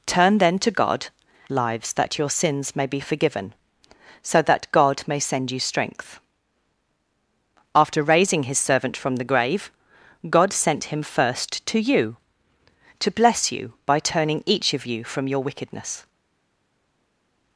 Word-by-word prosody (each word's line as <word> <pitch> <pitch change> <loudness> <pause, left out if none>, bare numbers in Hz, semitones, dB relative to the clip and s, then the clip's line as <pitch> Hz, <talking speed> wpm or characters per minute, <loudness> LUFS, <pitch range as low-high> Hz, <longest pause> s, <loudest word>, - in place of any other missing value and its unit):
Turn 185 +4 +5
then 180 0 +4
to 230 - +1
God - - -1 0.4
lives 120 -4 -2
that - - -1
your 145 -2 -1
sins 140 -2 -1
may 140 -1 -1
be 140 +1 -5
forgiven, 145 - -3 0.7
so - - +3
that - - +1
God 140 -1 +4
may 145 -1 -2
send 130 -2 -2
you 130 - -5
strength. - - -4 1.6
After 155 +1 +4
raising 160 0 +4
his 140 0 0
Servant 130 -2 +1
from 135 -2 -3
the 130 - -5
grave, 135 - 0 0.6
God 175 +5 +5
sent 160 -4 +1
him 150 0 -6
first 125 -3 -2
to 225 - +1
you 215 - +1 0.8
to 205 - 0
bless 230 +4 +4
you 125 -3 -9
by 140 +1 +4
turning 155 -1 -1
each 200 -7 +2
of 130 - -6
you 115 -2 -6
from 135 +3 -5
your 135 0 -2
wickedness." 145 - -9
145 Hz, 145 wpm, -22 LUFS, 130-170 Hz, 1.6 s, Turn